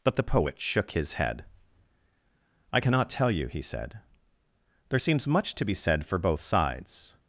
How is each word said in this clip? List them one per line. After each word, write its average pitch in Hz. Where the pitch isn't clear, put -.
But 127
the 131
poet 78
shook -
his 78
head. 60
"I 123
cannot 127
tell 123
you," 76
he 71
said. 58
"There 131
seems 143
much 170
to -
be 98
said 78
for 95
both 82
sides." -